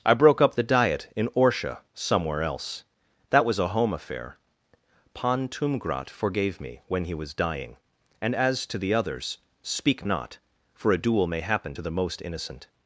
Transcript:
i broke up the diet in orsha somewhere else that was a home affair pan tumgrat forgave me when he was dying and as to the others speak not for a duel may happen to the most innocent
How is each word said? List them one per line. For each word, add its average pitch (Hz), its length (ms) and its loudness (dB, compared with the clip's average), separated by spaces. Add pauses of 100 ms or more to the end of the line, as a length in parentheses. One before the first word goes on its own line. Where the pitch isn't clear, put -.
i 117 120 6
broke 156 260 8
up 139 140 4
the 120 80 0
diet 117 520 2
in 110 200 0
orsha 123 420 2 (160)
somewhere 80 480 0
else - 440 -6 (440)
that 131 160 6
was 104 140 0
a 87 80 2
home 107 260 0
affair 64 460 -10 (760)
pan 127 340 -2
tumgrat 101 640 -4
forgave 98 500 -2
me 62 280 -12
when 92 180 -2
he 85 80 -6
was 76 220 -8
dying 71 420 -4 (420)
and 110 140 -2
as 131 320 -2
to - 140 -8
the 95 160 0
others 82 420 -4 (240)
speak - 420 -2
not 82 360 -4 (340)
for - 180 0
a 92 60 4
duel 98 320 2
may 85 140 -2
happen 98 340 -4
to 87 80 -10
the 82 100 -6
most 87 300 -4
innocent 80 460 -10 (180)